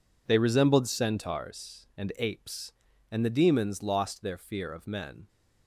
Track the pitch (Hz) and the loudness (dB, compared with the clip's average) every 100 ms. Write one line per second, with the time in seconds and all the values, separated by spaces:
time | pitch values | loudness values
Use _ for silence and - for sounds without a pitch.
0 | _ _ - 113 117 120 139 139 123 - | _ _ 2 4 6 6 6 6 2 -2
1 | 117 107 87 78 62 - - - _ - | -2 -2 -4 -6 -8 -14 -18 -18 _ -8
2 | 98 - 113 - - - - _ _ _ | -8 -4 -4 -6 -12 -14 -14 _ _ _
3 | _ 113 117 120 180 135 104 95 104 98 | _ -2 0 4 4 4 0 -4 0 0
4 | 98 - 101 90 - 101 85 82 98 104 | 0 -6 -8 -8 -8 -8 -6 -10 -8 -8
5 | 73 57 101 _ _ _ | -8 -14 -20 _ _ _